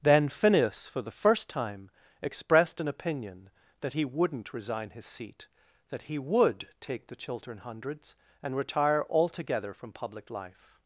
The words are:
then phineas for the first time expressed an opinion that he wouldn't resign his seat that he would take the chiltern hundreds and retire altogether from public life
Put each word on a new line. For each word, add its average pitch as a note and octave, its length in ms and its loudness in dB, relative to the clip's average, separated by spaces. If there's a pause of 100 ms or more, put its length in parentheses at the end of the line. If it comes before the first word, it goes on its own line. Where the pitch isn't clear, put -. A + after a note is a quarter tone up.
then D3 260 6
phineas E3 580 4
for - 140 -6
the G#2+ 100 -10
first - 360 2
time G#2 420 -6 (320)
expressed - 600 2
an D#3 80 -2
opinion G#2 640 -6 (320)
that C#3 120 -4
he D3+ 100 0
wouldn't C#3+ 500 -2
resign A2 360 -6
his A2 160 -14
seat - 420 -12 (420)
that B2 120 -8
he D3+ 160 -6
would D3 500 2 (120)
take - 280 -6
the B2 80 -12
chiltern A#2+ 420 -8
hundreds A#2+ 580 -10 (260)
and C3 140 -4
retire D3 540 2
altogether C3+ 640 0
from A2+ 200 -14
public G#2+ 380 -10
life F#2+ 460 -12 (100)